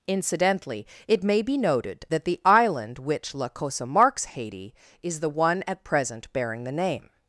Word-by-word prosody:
Incidentally 185 - -1 0.2
it 220 -2 +3
may 205 +1 +3
be 270 +5 -2
noted 225 -7 -1
that 160 -2 -2
the 175 -1 -2
island 190 - +5
which 145 +2 -4
la 130 -3 -5
Cosa 140 -3 -6
marks 230 - +4
Haiti 105 -4 -12 0.3
is 175 -2 -5
the 160 -1 -2
one 165 +5 +1
at 190 0 -6
present 120 -7 -2
bearing 120 -3 -4
the 130 - -7
name. 170 -3 -3
160 Hz, 175 wpm, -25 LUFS, 125-190 Hz, 0.3 s, island